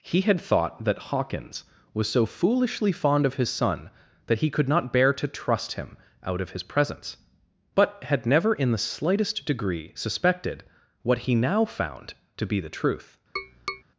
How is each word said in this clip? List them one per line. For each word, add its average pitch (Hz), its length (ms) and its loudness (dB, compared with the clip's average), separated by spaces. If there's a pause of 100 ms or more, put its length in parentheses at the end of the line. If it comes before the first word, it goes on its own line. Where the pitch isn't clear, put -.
He 185 200 0
had 190 200 2
thought 87 420 0
that - 280 -2
Hawkins 131 520 -4 (300)
was 110 160 0
so 120 160 4
foolishly 226 680 0
fond 147 340 2
of 131 100 -2
his 123 140 0
son, 82 400 -2 (380)
that 113 120 2
he 156 100 2
could 139 200 0
not 147 240 0
bear 131 200 4
to - 140 -4
trust - 460 -2
him - 240 -10 (260)
out 90 160 -2
of 92 120 -4
his - 120 -8
presence; - 540 -4 (580)
but - 300 2
had 135 200 -2
never 170 300 4
in 127 160 2
the 110 160 0
slightest - 580 -2
degree 92 480 -2
suspected 110 720 -2 (400)
what 120 160 2
he 127 160 0
now 160 300 2
found 76 500 -8 (220)
to 107 100 -2
be 98 140 0
the 80 80 -10
truth. - 500 -4 (800)